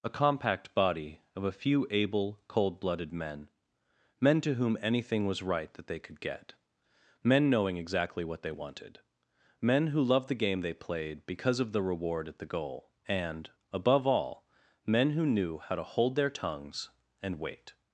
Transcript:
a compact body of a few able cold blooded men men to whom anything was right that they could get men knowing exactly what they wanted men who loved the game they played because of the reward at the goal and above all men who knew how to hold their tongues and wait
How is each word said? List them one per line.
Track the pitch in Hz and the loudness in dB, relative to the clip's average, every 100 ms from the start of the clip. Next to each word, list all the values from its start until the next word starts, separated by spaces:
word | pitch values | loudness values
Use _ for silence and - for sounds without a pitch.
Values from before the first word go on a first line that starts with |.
a | 113 | -6
compact | - 147 139 117 95 - | 0 0 2 0 -2 -2
body | - 95 80 76 76 _ | 2 2 2 -6 -12 _
of | 95 | -4
a | 98 | -4
few | - 139 143 - | -2 2 2 2
able | 104 104 104 101 104 - | 0 2 0 -2 -6 -2
cold | 113 98 87 | 2 2 0
blooded | 92 85 80 | -4 -2 -4
men | 85 78 73 73 _ _ _ _ _ _ _ | -6 -6 -8 -14 _ _ _ _ _ _ _
men | 135 156 | 4 4
to | 151 | 2
whom | 123 120 110 | 0 2 2
anything | 110 120 113 110 101 | 2 0 0 0 0
was | 92 | -2
right | 95 85 78 | -2 -2 -4
that | - | -14
they | - 82 | -10 -10
could | - 78 | -10 -10
get | 76 69 - - _ _ _ _ _ _ | -8 -8 -14 -20 _ _ _ _ _ _
men | 117 135 147 | 4 6 6
knowing | 120 95 87 | 4 2 -2
exactly | 85 92 87 - | -2 -2 0 -4
what | 82 82 | -6 -6
they | 80 | -6
wanted | 73 73 69 - - _ _ _ _ _ _ | -6 -10 -12 -18 -20 _ _ _ _ _ _
men | 117 135 160 | 2 2 2
who | 151 | 2
loved | 127 131 131 | 4 2 2
the | 123 | 0
game | 104 95 | 0 0
they | 87 | -4
played | 82 - 85 78 78 - | -6 -6 -6 -4 -8 -10
because | 90 127 123 | -2 0 0
of | 117 | 0
the | 104 | 0
reward | 95 87 85 82 80 | 0 -2 -2 -2 -6
at | - | -12
the | |
goal | 80 87 73 64 _ _ - | -6 -4 -4 -8 _ _ -4
and | 98 85 80 90 _ _ | -2 -2 -6 -12 _ _
above | 98 98 139 | 0 4 4
all | 131 127 65 - _ _ _ _ | 4 2 0 -10 _ _ _ _
men | - 113 143 | 0 4 4
who | 151 | 2
knew | 156 107 87 78 | 2 2 0 -4
how | - 87 | -6 -6
to | |
hold | 80 - 123 131 | -2 0 2 2
their | 143 | -2
tongues | 139 90 73 71 - - _ _ _ | -2 -6 -6 -10 -12 -14 _ _ _
and | 98 82 | -8 -6
wait | 78 - - _ _ | -6 -10 -20 _ _